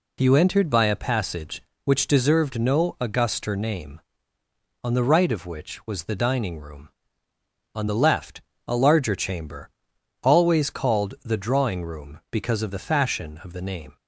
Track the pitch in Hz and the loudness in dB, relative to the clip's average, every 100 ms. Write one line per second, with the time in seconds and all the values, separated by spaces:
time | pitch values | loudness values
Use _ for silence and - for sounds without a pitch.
0 | _ - 131 135 180 202 170 120 107 104 | _ 0 4 6 4 2 2 2 2 0
1 | - 117 101 87 76 - _ _ - 135 | 0 -2 -2 -8 -8 -14 _ _ 0 0
2 | - 143 123 165 147 113 120 143 170 - | 4 2 4 2 2 0 2 2 0 -2
3 | 120 120 120 - - 98 110 95 76 76 | -4 0 0 -2 -2 -2 -2 -4 -8 -14
4 | _ _ _ _ _ _ _ _ 123 123 | _ _ _ _ _ _ _ _ 0 2
5 | 120 160 180 101 90 78 - - - 98 | 4 4 2 -2 -4 -10 -10 -12 -6 -6
6 | - 101 120 131 98 80 73 71 73 _ | -4 -2 0 0 -2 -6 -12 -16 -18 _
7 | _ _ _ _ _ _ _ 110 104 107 | _ _ _ _ _ _ _ -4 -2 2
8 | 151 107 - - _ _ - 120 135 160 | 2 2 -4 -20 _ _ -4 2 4 4
9 | 127 98 - 90 78 71 71 _ _ _ | 2 -2 -2 -6 -6 -12 -16 _ _ _
10 | _ _ 131 156 170 160 143 - 135 110 | _ _ 4 4 4 2 0 -2 0 0
11 | 101 - 107 107 104 135 131 92 85 80 | -2 -6 -4 -4 0 0 0 -2 -4 -8
12 | 73 78 _ 110 - 110 107 92 - 151 | -10 -16 _ -4 -2 -2 -2 -6 -2 0
13 | 131 - 78 78 90 90 95 92 71 _ | 0 -2 -8 -10 -10 -6 -6 -6 -10 _